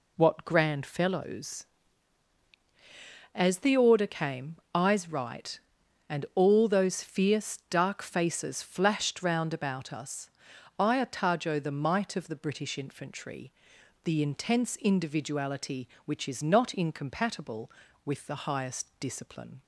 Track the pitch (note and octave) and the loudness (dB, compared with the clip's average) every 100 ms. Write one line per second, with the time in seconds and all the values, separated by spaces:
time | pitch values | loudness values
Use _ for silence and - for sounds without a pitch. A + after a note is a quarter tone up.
0 | _ - D#3+ - - E3 D#3 C#3+ - - | _ 4 4 4 2 2 2 -2 -6 -2
1 | F3+ F3+ - G2+ - - - _ _ _ | 0 0 -6 -10 -10 -14 -16 _ _ _
2 | _ _ _ _ _ _ _ _ - - | _ _ _ _ _ _ _ _ -20 -20
3 | - - - - F3+ F#3 C#4+ C4+ A#3+ A3 | -20 -20 -16 2 2 4 2 6 8 8
4 | G3+ - D3 B2+ C#3 E3 _ E3+ F#3 G#3 | 4 -2 -4 -4 -10 -14 _ 2 4 2
5 | F3 D3+ A#2+ C3 - - _ _ _ _ | 0 -6 -4 -8 -12 -16 _ _ _ _
6 | _ D3 - - F#3 G#3+ A3+ G3 F#3 - | _ -6 -2 4 6 6 6 4 2 -2
7 | - - F#3+ G#3+ - - _ E3+ F#3 G3 | -6 0 2 2 -2 -12 _ 0 0 -2
8 | - F3+ E3+ - D3+ C3 - - G3 G#3 | -4 0 0 -2 -6 -8 -10 2 2 2
9 | - - F3+ E3 D#3+ D#3+ C#3+ C3 - A2+ | -4 -2 -2 0 -2 -4 -6 -6 -10 -12
10 | C3+ - - _ - - - - G3+ C4 | -10 -14 -16 _ -20 -20 -18 0 2 2
11 | A#3+ - F#3 E3+ E3 D3+ D3 C#3+ D3+ F#3+ | 0 0 0 0 0 -2 -2 0 2 2
12 | G3 F#3+ - D3 D#3 - C#3+ - C3+ - | 0 -6 -6 -6 -6 -4 -6 -6 -8 -12
13 | C3+ - - - C3 _ _ - - _ | -14 -12 -12 -14 -16 _ _ -20 -20 _
14 | - D#3+ D3 C#3 - A#3+ A#3+ - G#3 F#3+ | 0 0 0 -2 0 0 0 0 2 2
15 | E3 D3+ C3+ D3 C#3 C#3 - C3+ B2 - | 2 -2 -2 -4 -4 -6 -6 -8 -10 -14
16 | - D3+ - B2 D3+ G#3 B3 - E3 - | -8 -6 -6 -4 4 4 4 -2 -2 -2
17 | C#3 - A#3 - C#3+ A2 A#2 - - _ | -8 -2 -4 -4 -10 -10 -10 -18 -20 _
18 | - C#3 - C#3+ - C#3 B2+ - - _ | -8 -6 -6 -8 -4 -4 -4 -8 -12 _
19 | C3 - - - A#2 C3 | -8 -8 -14 -14 -16 -16